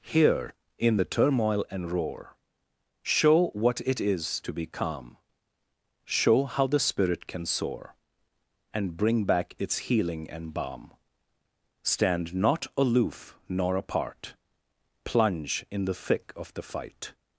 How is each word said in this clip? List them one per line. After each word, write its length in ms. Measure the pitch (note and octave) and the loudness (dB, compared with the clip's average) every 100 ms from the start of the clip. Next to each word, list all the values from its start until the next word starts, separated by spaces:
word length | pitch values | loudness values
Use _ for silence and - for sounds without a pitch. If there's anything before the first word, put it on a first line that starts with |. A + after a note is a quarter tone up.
Here, 520 | - D#3+ D3 D2 B1 - _ _ | 0 4 4 4 -2 -12 _ _
in 200 | A#2 G#2+ | 2 4
the 80 | |
turmoil 640 | F2+ - C#3 C3 G#2+ G#2 - | 2 2 4 4 2 0 -2
and 220 | F#2+ E2+ | -4 -2
roar, 440 | F2+ D#2 B1 G1+ _ _ _ _ _ _ _ | -2 -2 -6 -16 _ _ _ _ _ _ _
Show 460 | - - D3+ D#3+ F3+ | -4 2 6 6 2
what 340 | G#2 A#2 A#2+ | 2 0 0
it 180 | - C3 | -2 0
is 400 | G2+ F#2 D#2+ - | 0 0 -2 -6
to 120 | - | -6
be 120 | D#2+ E2 | -6 -8
calm; 520 | - E2+ D2 B1 - _ _ _ _ _ _ _ _ - | -4 -4 -4 -12 -20 _ _ _ _ _ _ _ _ -8
Show 400 | - B2 A#2 C#3 | 2 4 4 4
how 220 | - C3+ | 0 2
the 120 | C#3+ | 2
spirit 480 | - - F#2 F2 - | 0 0 0 0 -4
can 180 | F2+ E2+ | -8 -6
soar 500 | - D2 A#1+ - - _ _ _ _ _ _ _ | -4 -4 -6 -12 -20 _ _ _ _ _ _ _
And 220 | A2 G2 E2 | -4 -4 0
bring 300 | G#2+ A#2 G2 | 2 2 2
back 300 | F2+ - - | 0 0 -6
its 320 | G2 - - | -4 -4 0
healing 400 | A#2 F2 E2 D#2+ | 0 0 -4 -8
and 240 | E2 E2 | -10 -8
balm. 400 | D#2 C2+ B1+ A#1 _ _ _ _ _ _ _ _ _ | -6 -6 -8 -16 _ _ _ _ _ _ _ _ _
Stand 500 | - - G2 F2 E2 | -6 0 2 2 -2
not 340 | F#2 G#2+ D#3+ - - | 2 2 2 -4 0
aloof 600 | C3+ A#2+ F#2 - - - - | 2 4 2 -4 -20 -20 -6
nor 260 | F#2 F2+ F#2 | -2 0 -2
apart, 600 | - G#2 C2 - - - _ _ _ _ _ _ | -2 -4 -4 -10 -18 -18 _ _ _ _ _ _
Plunge 640 | - A#2+ G#2+ E2+ D2 - - | -2 2 2 0 -6 -8 -6
in 140 | G2+ | -4
the 100 | F#2+ | -4
thick 380 | F#2 - - - | -4 -2 -2 -2
of 200 | - E2+ | -14 -12
the 80 | - | -12
fight. 520 | - D#2 A#1 _ - _ _ | -10 -10 -10 _ -16 _ _